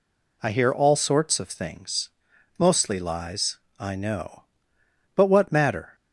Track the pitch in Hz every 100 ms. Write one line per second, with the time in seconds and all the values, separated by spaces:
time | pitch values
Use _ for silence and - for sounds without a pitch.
0 | _ _ _ _ 113 110 123 - 143 147
1 | - 143 156 - 95 - 82 - 101 -
2 | - _ _ _ _ - 175 - - 95
3 | 87 82 85 101 - - _ _ 98 95
4 | 104 101 - - _ _ _ _ _ _
5 | _ - 196 196 190 151 143 92 - _
6 | _